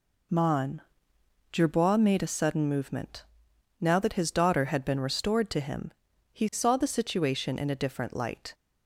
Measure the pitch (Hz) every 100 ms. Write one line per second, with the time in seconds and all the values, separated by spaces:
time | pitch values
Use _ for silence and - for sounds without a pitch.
0 | _ _ _ 170 165 147 135 156 _ _
1 | _ _ _ _ _ - 165 165 175 214
2 | 208 190 160 - 156 156 147 143 135 131
3 | - - - _ _ _ _ _ 165 175
4 | 220 - 165 - 175 165 139 143 135 139
5 | 131 - 208 226 220 151 139 127 - _
6 | _ _ _ - 214 - 240 262 285 -
7 | 226 196 143 135 - 131 143 135 139 -
8 | 120 - 120 - - - _ _